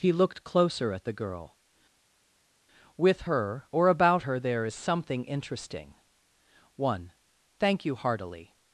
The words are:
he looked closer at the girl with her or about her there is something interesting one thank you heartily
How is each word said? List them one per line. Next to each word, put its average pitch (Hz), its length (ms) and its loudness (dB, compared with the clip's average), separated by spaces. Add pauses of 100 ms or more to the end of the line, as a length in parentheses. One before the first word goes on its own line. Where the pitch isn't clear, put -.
he 185 100 4
looked 175 320 2
closer 165 500 2
at 95 100 -8
the 117 100 -6
girl 92 460 -10 (1400)
with 180 320 2
her 123 420 -2
or 170 200 4
about 175 400 4
her 127 100 -2
there 120 280 -2
is 110 100 -4
something 160 500 -4
interesting 117 680 -8 (800)
one 101 380 -2 (480)
thank 196 240 0
you 143 100 -2
heartily 92 640 -4 (160)